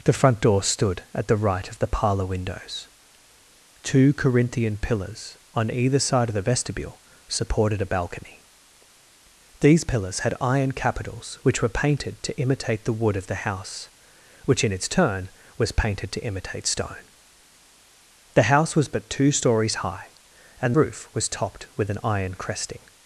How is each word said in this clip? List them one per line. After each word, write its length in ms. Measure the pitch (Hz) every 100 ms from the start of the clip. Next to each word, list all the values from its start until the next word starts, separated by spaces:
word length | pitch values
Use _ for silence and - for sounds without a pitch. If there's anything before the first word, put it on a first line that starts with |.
The 100 | -
front 280 | - 135 117
door 220 | 120 98
stood 400 | - - 107 87 -
at 140 | - 113
the 100 | 107
right 320 | 104 92 -
of 80 | -
the 100 | -
parlour 380 | - 107 98
windows. 640 | 92 92 90 - - - - _ _ _ _ _ _ _ _ _
Two 300 | - 135 135
Corinthian 640 | 147 139 123 123 - 113 104
pillars 600 | - 110 92 107 - - -
on 160 | 117 110
either 300 | 127 127 139
side 280 | - 127 117
of 80 |
the 60 | 104
vestibule 600 | 95 123 - 98 - - - - -
supported 560 | - 113 - 107 104
a 80 | 98
balcony; 520 | 95 87 - - - - _ _ _ _ _ _ _ - _ _ -
these 240 | 147 165
pillars 380 | - 123 92 -
had 220 | 117 -
iron 300 | 127 135 135
capitals 680 | 127 123 - - 113 - -
which 200 | 135 -
were 200 | 120 -
painted 400 | 143 143 - 104
to 180 | - -
imitate 460 | 127 135 - 110 -
the 120 | 110
wood 200 | 113 98
of 80 | -
the 180 | 98
house, 460 | 110 98 101 - - _ - - - - -
which 180 | 131
in 80 | 123
its 160 | 92 -
turn 420 | - 156 95 95 - - -
was 200 | 117 -
painted 340 | 110 98 110
to 120 | -
imitate 420 | 120 95 - 101 -
stone. 380 | - - - - - _ _ _ _ _ _ _ _ _ _ _ -
The 80 |
house 320 | 107 143 160 165
was 120 | 135
but 220 | 113 -
two 220 | - 139
stories 520 | 143 135 113 110 -
high, 220 | 98 90 - - _ - - -
and 120 | 127
roof 340 | 143 104 - -
was 140 | 117 -
topped 400 | - 98 - - -
with 140 | 104
an 80 | 101
iron 320 | 117 101 92
cresting. 460 | 92 - 104 - - - _